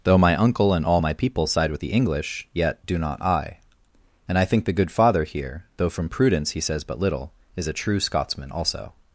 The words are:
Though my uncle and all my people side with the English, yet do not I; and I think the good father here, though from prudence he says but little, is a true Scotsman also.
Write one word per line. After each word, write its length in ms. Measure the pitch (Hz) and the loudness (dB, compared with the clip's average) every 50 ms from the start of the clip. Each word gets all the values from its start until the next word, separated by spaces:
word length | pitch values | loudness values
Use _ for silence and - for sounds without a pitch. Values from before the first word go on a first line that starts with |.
| _ | _
Though 140 | - 92 | 6 6
my 180 | 92 90 87 82 | 6 6 6 4
uncle 380 | 73 107 123 120 - 104 98 95 | 4 2 2 4 4 2 2 4
and 120 | 82 73 | 2 2
all 160 | 85 87 87 | 2 2 2
my 140 | 80 78 78 | 2 0 -2
people 320 | - - - - 87 78 | -2 -2 -2 0 0 -2
side 260 | 76 - - 80 76 | 0 2 0 0 0
with 100 | 76 71 | -2 -4
the 120 | 78 69 | -4 0
English, 560 | 98 117 131 92 73 71 71 - - - - _ | 0 0 2 2 -2 -4 -4 -6 -10 -12 -14 _
yet 340 | _ 85 82 80 - _ - | _ 0 0 0 -2 _ -6
do 120 | - 92 | -4 -4
not 240 | 85 80 76 71 - | -2 -2 -4 -6 -4
I; 380 | - 92 90 78 69 - 82 _ _ _ _ _ _ _ _ _ _ _ _ _ _ | -2 0 0 0 -2 -6 -14 _ _ _ _ _ _ _ _ _ _ _ _ _ _
and 100 | - 92 | 0 0
I 60 | 92 95 | 0 2
think 220 | - 113 110 - | 2 2 0 0
the 60 | - | 0
good 200 | 87 92 95 85 | 0 0 0 0
father 320 | - - 113 117 101 82 78 | 2 4 4 4 4 2 -2
here, 420 | - - 73 69 65 65 82 - _ _ | -2 -4 -8 -8 -6 -10 -12 -16 _ _
though 120 | - 87 85 | -2 -2 -2
from 180 | - - 82 | -2 -4 -6
prudence 440 | 80 - - 95 101 95 78 73 - | -6 0 2 2 4 4 2 -2 -4
he 80 | - 82 | -6 -6
says 240 | - - 78 76 73 | -4 -4 -4 -6 -6
but 160 | - - - | -8 -6 -2
little, 320 | 95 95 78 67 67 - _ _ _ _ _ | -2 -2 -2 -4 -8 -12 _ _ _ _ _
is 100 | 92 80 | -6 -6
a 80 | 78 73 | -6 -6
true 260 | - - 107 101 98 | -4 -2 -2 -2 -2
Scotsman 520 | - - - 76 67 - - - 69 67 | -2 -2 -2 -2 -2 -4 -8 -10 -10 -8
also. 420 | - 85 80 - - - 50 57 - _ _ _ | -6 -4 -4 -4 -6 -6 -12 -14 -18 _ _ _